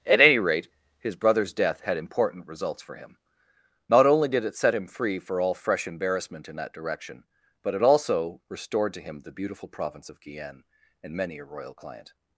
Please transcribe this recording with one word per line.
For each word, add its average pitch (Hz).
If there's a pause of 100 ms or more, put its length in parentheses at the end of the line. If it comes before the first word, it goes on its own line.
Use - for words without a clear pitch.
At 127
any 143
rate 85 (280)
his 104
brother's 107
death 87
had 92
important 87
results 82
for -
him. - (720)
Not 127
only 147
did 123
it 101
set 117
him 98
free 101
for 90
all 92
fresh -
embarrassment 90
in 78
that 78
direction, 78 (380)
but 98
it 98
also 107
restored 104
to 87
him 76
the -
beautiful 95
province 76
of 73
Guienne, 73 (380)
and 78
many 87
a 71
royal 69
client. 98 (240)